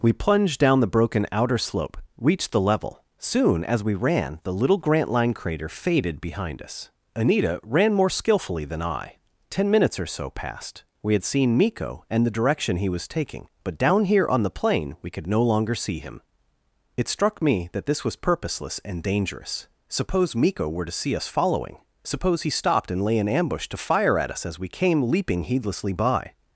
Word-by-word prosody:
We 115 0 +6
plunged 205 - +2
down 135 -2 +6
the 120 - +4
broken 115 0 +2
outer 120 +3 +1
slope, - - -3 0.2
reached 160 +10 +1
the - - +3
level. 105 +2 -1 0.2
Soon, 85 - +2
as 115 +2 -1
we 110 0 0
ran, 80 -4 0
the 90 - -5
little 130 - +3
Grantline 125 -7 +2
crater 80 -3 -6
faded 130 - -1
behind - - -7
us. - - -11 0.3
Anita - - +2
ran 180 - +3
more 190 -1 +4
skillfully 130 - 0
than 80 +2 -7
I. 85 +1 -5 0.3
Ten 195 +1 +1
minutes 210 - +4
or 90 - -4
so - - -6
passed. - - -10 0.2
We 105 0 +1
had 100 -3 +2
seen 130 +2 +2
Miko, 215 - 0
and 115 +1 +3
the 120 - 0
direction 115 - +1
he 100 +1 -1
was 90 -1 -4
taking, 155 -5 -6 0.2
but - - -6
down 200 - +4
here 200 0 +4
on 130 -2 +2
the 100 - 0
plain 70 -5 -1
we - - -8
could 80 - -9
no 110 +4 +3
longer 110 0 +2
see 95 -7 -4
him. - - -14 0.7
It 120 - -1
struck 210 +1 +1
me 110 - +1
that - - -6
this 145 +1 -1
was - - -2
purposeless 175 -1 -2
and 90 -5 -8
dangerous. 100 -1 -3 0.2
Suppose 185 -7 0
Miko 120 - +1
were 85 +3 -4
to 85 - -10
see - - -2
us - - -4
following? - - -1 0.3
Suppose 180 -3 -1
he 155 - -2
stopped 140 - +1
and 90 +2 -2
lay 110 +2 +2
in 105 -1 0
ambush - - 0
to - - -9
fire - - +2
at - - -1
us - - -6
as 85 -2 -8
we 95 +1 -7
came 150 - +1
leaping 100 - 0
heedlessly 105 -6 -2
by? - - 0
115 Hz, 195 wpm, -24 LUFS, 95-160 Hz, 0.7 s, We